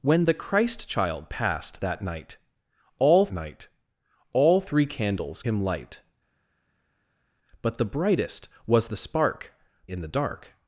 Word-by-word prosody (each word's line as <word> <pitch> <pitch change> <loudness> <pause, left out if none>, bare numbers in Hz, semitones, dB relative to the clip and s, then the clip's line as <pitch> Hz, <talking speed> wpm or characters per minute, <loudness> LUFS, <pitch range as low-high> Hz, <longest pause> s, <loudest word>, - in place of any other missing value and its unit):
When 160 +5 +4
the 165 - +5
Christ 215 +8 0
child - - -2
passed - - -3
that - - -4
night 85 -4 -8 0.6
All 170 +9 +7
night 80 -4 -10 0.6
All 170 +8 +5
three 150 -6 +2
candles 105 -8 -4
Him 110 -5 -1
light, 85 -10 -5 1.6
But 115 0 -2
the 120 - +1
brightest 175 - 0 0.2
was 115 0 +3
the 110 -2 -6
spark - - 0 0.4
In 90 -2 -7
the 80 - -9
dark. - - -4
120 Hz, 130 wpm, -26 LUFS, -, 1.6 s, All